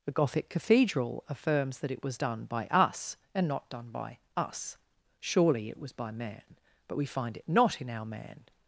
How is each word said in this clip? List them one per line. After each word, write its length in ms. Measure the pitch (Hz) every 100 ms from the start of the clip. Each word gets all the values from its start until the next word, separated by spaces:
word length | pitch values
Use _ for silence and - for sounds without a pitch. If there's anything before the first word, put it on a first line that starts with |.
The 60 | -
Gothic 380 | 143 143 156 -
cathedral 720 | 170 - 233 233 139 120 120 -
affirms 520 | 143 - 147 135 127
that 120 | 139
it 120 | 131
was 140 | 139
done 300 | 123 131 113
by 220 | 117 117 110
us 500 | 175 165 - - - _
and 140 | 196 170
not 200 | 139 _
done 220 | 120 117
by 280 | 117 113 117 _ -
us. 400 | - - - - _ _ _ _
Surely 500 | - 190 170 120 107
it 100 | -
was 140 | 139
by 180 | - 113
man, 320 | 113 117 95 _ - _ _ -
but 100 | 110
we 80 |
find 320 | 143 139 117 101
it 80 | -
not 340 | 190 240 -
in 100 | 123
our 140 | 117
man. 400 | 110 110 - - - _